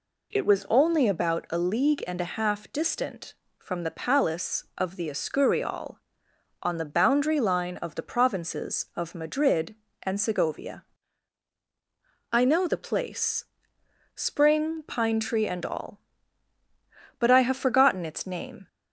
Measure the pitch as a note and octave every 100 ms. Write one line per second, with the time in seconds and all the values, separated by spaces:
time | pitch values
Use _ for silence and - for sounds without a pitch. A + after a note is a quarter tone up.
0 | _ _ _ C3+ E3+ G3 - A#3+ E4 E4
1 | A#3 E3+ E3+ E3 - E3+ F3+ A3 C#4+ C#4+
2 | - F3+ F3 - A3 G#3 - C#4+ D#4+ -
3 | - A3 - - _ _ - F3 E3 -
4 | - C#4 F3+ E3 - - - - F#3 F#3
5 | E3 C#3 - C#4 C4 E3 - - - -
6 | _ _ _ _ _ _ F3 E3+ D3+ -
7 | G3 C#4+ D4+ D#4 G#3+ F3+ F3+ F3+ E3+ -
8 | - A#3+ B3 G3+ E3+ D3+ - - - -
9 | E3+ E3+ D#3+ C4+ C#4+ E3 E3 - _ _
10 | - G3+ - G#3 E3 - - - _ _
11 | _ _ _ _ _ _ _ _ _ _
12 | _ _ _ A#3 B3+ E4 F4+ - - G3+
13 | - - - - - _ _ _ _ _
14 | _ - - - D4 D4+ D#4 D#4+ D4+ -
15 | A3+ A3 A3 A3+ A3 F3+ - E2 - G3+
16 | _ _ _ _ _ _ _ _ _ -
17 | - _ A#3 B3+ B3 C4 C4 C4 C4+ G#3
18 | E3 - - F3+ E3 - F3+ _ _